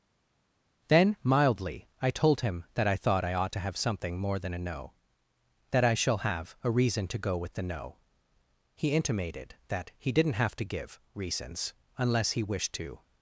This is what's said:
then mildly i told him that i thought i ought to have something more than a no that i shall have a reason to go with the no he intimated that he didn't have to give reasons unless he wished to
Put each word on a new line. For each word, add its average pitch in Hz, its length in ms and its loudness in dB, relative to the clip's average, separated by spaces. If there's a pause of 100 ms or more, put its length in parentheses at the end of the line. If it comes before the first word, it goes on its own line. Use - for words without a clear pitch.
(880)
then 190 340 6
mildly 123 640 2 (140)
i 131 100 2
told 156 300 2
him 90 240 -2 (100)
that 110 120 2
i 98 100 2
thought 95 260 2
i 90 100 -2
ought 92 200 0
to 104 60 -4
have 92 180 -4
something 92 400 -2
more 98 220 -2
than 90 140 -6
a 87 60 -6
no 87 340 -6 (760)
that 123 120 4
i 117 100 4
shall 110 260 2
have 87 460 -4
a 123 60 2
reason 113 380 2
to 113 100 -6
go 95 200 -2
with 85 160 -6
the 95 80 -6
no 80 360 -6 (800)
he 143 180 0
intimated 107 640 -2 (120)
that 90 300 -6
he 131 140 -2
didn't 156 220 4
have 110 220 0
to 110 80 -4
give 92 380 -6 (140)
reasons 87 600 -6 (220)
unless 117 360 0
he 120 100 -2
wished 98 320 -2
to 71 260 -10 (220)